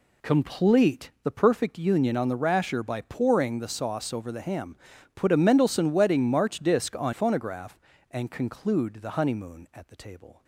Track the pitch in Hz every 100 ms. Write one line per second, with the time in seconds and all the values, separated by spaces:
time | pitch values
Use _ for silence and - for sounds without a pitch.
0 | _ _ - 151 - - 185 247 202 -
1 | - _ 147 - 220 233 220 - 170 180
2 | 123 120 127 123 156 185 175 123 110 113
3 | - - 254 226 127 117 117 - 120 107
4 | - 120 117 117 107 185 90 - - -
5 | _ - 190 160 180 269 254 - 160 160
6 | 202 151 123 135 214 - 151 147 - -
7 | 139 117 226 180 113 92 92 - _ _
8 | _ 123 120 - 120 - 208 202 113 107
9 | 107 156 151 110 90 82 85 - - 104
10 | 110 90 - -